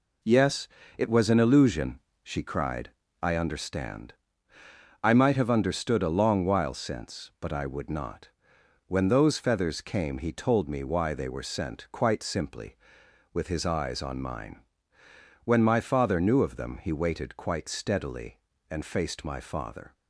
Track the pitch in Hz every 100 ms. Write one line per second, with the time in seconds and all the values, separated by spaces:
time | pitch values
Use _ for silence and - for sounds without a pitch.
0 | _ _ 110 123 139 - - - - -
1 | 123 117 107 117 117 143 131 80 65 62
2 | _ _ - - - 92 69 60 - _
3 | _ _ 87 85 82 76 - 80 62 52
4 | 60 _ _ _ _ - - - - _
5 | 107 120 135 135 117 117 92 - - 110
6 | 87 87 110 101 90 98 71 - - 64
7 | 55 - - _ - 73 69 69 71 78
8 | 62 53 - _ _ _ _ _ _ 92
9 | 95 127 151 - - 107 85 - - 107
10 | 76 67 80 - - 113 73 71 67 85
11 | 80 69 65 65 - - 71 57 - -
12 | 117 110 - 101 71 60 52 _ _ -
13 | _ _ _ - - 82 90 80 67 67
14 | 69 65 65 58 52 50 _ _ _ _
15 | - - - _ - 117 110 117 - 131
16 | 117 90 92 131 85 65 62 62 92 76
17 | 85 82 67 - - 82 - - - 98
18 | 71 62 57 _ _ _ _ 80 - 98
19 | 82 - 80 67 - 80 57 - - _